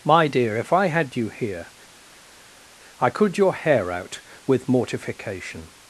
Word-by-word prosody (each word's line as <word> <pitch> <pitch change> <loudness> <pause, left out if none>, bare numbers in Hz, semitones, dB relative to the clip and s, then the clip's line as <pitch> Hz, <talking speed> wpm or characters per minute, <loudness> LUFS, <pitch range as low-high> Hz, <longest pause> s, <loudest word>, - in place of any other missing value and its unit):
My 155 +1 +6
dear, 120 -6 0
if 115 - -2
I 190 +3 +5
had 165 -6 -1
you 115 -4 -2
here, - - -7 1.3
I - - +4
could 210 -4 +1
your 195 -3 +4
hair 120 - +1
out 90 +1 -8 0.2
with 130 -2 +2
mortification. 110 -8 -4
135 Hz, 140 wpm, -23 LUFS, 115-170 Hz, 1.3 s, My